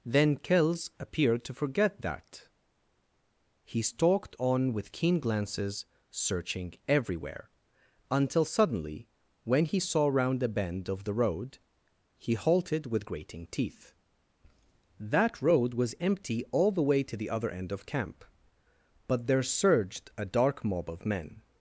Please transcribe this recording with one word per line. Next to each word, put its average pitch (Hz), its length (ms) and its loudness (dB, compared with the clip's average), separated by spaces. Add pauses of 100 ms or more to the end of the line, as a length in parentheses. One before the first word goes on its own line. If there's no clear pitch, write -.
Then 143 320 4
Kells 170 520 0 (100)
appeared 123 440 0
to - 100 -12
forget 185 480 -2
that. - 460 -8 (1160)
He 117 160 -4
stalked - 580 0
on 127 340 2
with 104 180 -4
keen 170 280 2
glances 104 640 -2 (240)
searching 90 640 -4 (140)
everywhere, 95 640 -2 (580)
until 139 340 2
suddenly, 104 640 0 (360)
when 135 220 2
he 180 160 0
saw 151 280 2
round 131 340 2
a 123 60 0
bend 95 420 -2
of 98 140 -4
the 101 100 -2
road, 110 440 -2 (580)
he - 180 -2
halted 160 540 0
with 110 180 -2
grating 85 440 -8
teeth. - 460 -6 (1040)
That 151 420 0
road 127 320 4
was 120 260 -2
empty 170 520 -2
all 180 200 2
the 180 120 0
way 139 200 2
to 120 140 -8
the 104 120 -4
other 110 200 -2
end 92 220 -6
of 98 140 -6
camp, - 380 -6 (840)
but 120 200 -2
there 131 160 2
surged 127 760 2
a 104 80 -4
dark 123 380 0
mob 90 260 -2
of 82 160 -12
men. 98 360 -4 (200)